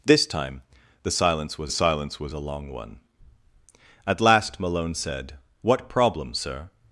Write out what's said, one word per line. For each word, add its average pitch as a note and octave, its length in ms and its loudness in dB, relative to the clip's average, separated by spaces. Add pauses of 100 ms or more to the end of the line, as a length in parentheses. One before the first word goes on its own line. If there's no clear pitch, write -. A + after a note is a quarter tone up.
This D3 200 6
time, C2+ 360 -8 (420)
the F#2+ 80 -4
silence D#2+ 460 0
was D2+ 140 -8
silence D2+ 480 0
was D2 140 -10
a D2+ 60 -8
long D2 300 -8
one. A1 280 -14 (1080)
At G2 140 0
last, A2 380 6
Malone E2+ 360 -2
said: C2+ 400 -8 (260)
"What - 280 2
problem, E2+ 460 0
sir?" C#2+ 360 -8 (200)